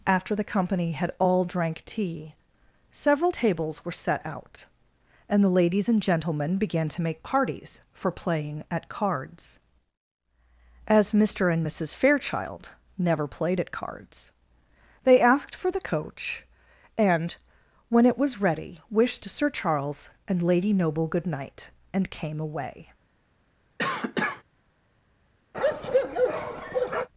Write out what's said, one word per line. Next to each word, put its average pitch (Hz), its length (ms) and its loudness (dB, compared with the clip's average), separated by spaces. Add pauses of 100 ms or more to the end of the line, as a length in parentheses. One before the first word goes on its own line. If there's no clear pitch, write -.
After 190 280 0
the 202 80 -2
company 180 500 -2
had 165 260 -4
all 185 260 4
drank 170 400 -4
tea, 165 480 -6 (580)
several 294 400 2
tables 165 560 0
were 175 60 -6
set - 340 -4
out, - 420 -12 (640)
and 202 140 4
the 196 60 6
ladies 180 400 4
and 220 120 4
gentlemen 165 560 0
began 165 320 0
to 165 140 -4
make 165 200 -4
parties - 580 -2 (140)
for 185 160 -2
playing 151 600 -4
at - 180 -6
cards. 165 720 -6 (1300)
As 214 280 4
Mister 208 340 4
and 165 160 0
Missus 156 300 -4
Fairchild - 800 0 (280)
never 160 300 0
played 175 320 -2
at - 100 -6
cards, - 600 -12 (760)
they 254 160 10
asked 240 340 4
for 370 160 -2
the 370 100 -4
coach, - 640 -6 (520)
and, 170 400 2 (520)
when 233 160 6
it 247 140 4
was 254 220 0
ready, 165 400 -2 (100)
wished 220 380 2
Sir 294 200 -2
Charles 147 600 -2 (180)
and 180 160 0
Lady 180 300 2
Noble 160 340 0
good 170 200 -2
night, - 440 -8 (220)
and 190 180 0
came 156 300 -8
away. 156 480 -8 (4000)